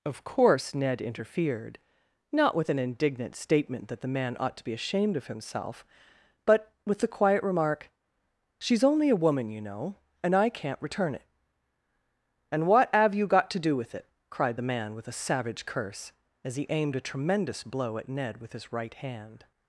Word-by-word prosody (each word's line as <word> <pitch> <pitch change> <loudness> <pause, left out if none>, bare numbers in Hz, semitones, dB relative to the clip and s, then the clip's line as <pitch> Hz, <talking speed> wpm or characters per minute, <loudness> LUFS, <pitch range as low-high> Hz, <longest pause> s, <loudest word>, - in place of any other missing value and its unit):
Of - - -7
course 240 - +4
Ned 135 -3 -1
interfered, 115 +2 -4 0.5
not 300 -1 +4
with 165 0 +1
an 140 -4 +1
indignant 125 -1 -2
statement 130 -9 0
that 120 - -9
the 130 - -6
man 130 -2 -2
ought 130 0 -2
to - - -14
be 120 - -6
ashamed 200 - 0
of - - -8
himself, 110 -3 -9 0.6
but, 215 0 +5
with 205 -1 0
the 235 - +2
quiet 200 -2 +4
remark 160 -6 0 0.7
"She's 240 0 +2
only 295 +1 +6
a 240 - +7
woman, 145 - +2
you 110 0 -9
know, 105 - -8 0.3
and 180 +2 +3
I' 210 +4 +6
can't 145 - -7
return 155 - -2
it." - - -14 1.3
"And 155 +3 0
what 235 +4 +7
have 215 -1 +6
you 205 -1 +1
got 185 -1 +5
to 195 - -2
do 160 -3 +2
with 120 -2 -5
it?" - - -11 0.2
cried 115 - -1
the 125 - -6
man 120 -4 -3
with 115 +1 -13
a - - -8
savage 120 -1 -3
curse, - - -6 0.3
as 130 0 -7
he 145 - -3
aimed 150 -2 0
a 130 - -2
tremendous 170 +8 -2
blow 125 -4 -4
at 110 - -9
Ned 130 -4 -6
with 115 - -15
his 120 -2 -13
right 115 -1 -5
hand. 115 -6 -12
140 Hz, 190 wpm, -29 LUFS, 120-195 Hz, 1.3 s, a